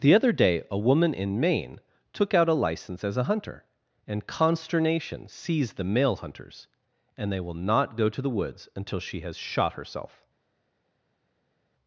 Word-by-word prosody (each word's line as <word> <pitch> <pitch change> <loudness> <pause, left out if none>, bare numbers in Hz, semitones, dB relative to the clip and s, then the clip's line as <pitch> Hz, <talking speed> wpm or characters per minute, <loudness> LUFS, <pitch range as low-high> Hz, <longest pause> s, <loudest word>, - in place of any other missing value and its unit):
The 145 +7 +9
other 235 +3 +6
day 85 - +3
a 100 - -1
woman 145 +9 +4
in 100 0 -3
Maine 175 +6 0 0.3
took 205 0 0
out 170 -2 +6
a 160 - +5
license 90 - -3
as 100 +2 -2
a 125 - +2
hunter, 210 +5 -3 0.4
and 105 0 -5
consternation 160 0 0
seized 155 -8 -3
the 95 - -5
male 120 +5 +2
hunters, - - -14 0.5
and 100 -1 -3
they 95 - -2
will 85 -1 -7
not 105 +6 +1
go 110 -2 +3
to 110 - -6
the 140 - -1
woods 115 -6 -4
until 100 -2 -5
she 90 -1 -7
has 85 -1 -9
shot - - -1
herself. - - -11
120 Hz, 165 wpm, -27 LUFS, 100-160 Hz, 0.5 s, The